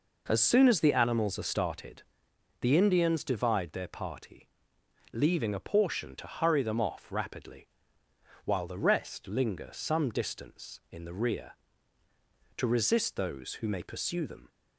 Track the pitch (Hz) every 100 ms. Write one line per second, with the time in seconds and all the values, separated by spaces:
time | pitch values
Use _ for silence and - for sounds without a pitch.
0 | _ _ - 113 - 247 269 202 151 127
1 | 120 117 104 98 - - 87 80 62 -
2 | - _ _ _ _ _ 123 147 202 180
3 | 170 165 - 113 120 107 87 95 90 -
4 | 92 69 - 58 _ _ _ _ _ _
5 | - 117 151 175 110 101 - 202 190 -
6 | 67 67 - - 165 156 110 110 101 -
7 | - 101 101 82 73 67 - _ _ _
8 | _ _ _ - - 98 87 90 151 208
9 | - - - 110 120 92 65 - - 160
10 | 135 120 110 - 60 - - - _ 85
11 | 85 90 120 85 62 - _ _ _ _
12 | _ _ _ _ _ - 117 120 - 226
13 | - - 92 69 64 - 110 95 - -
14 | - 175 151 57 60 _ _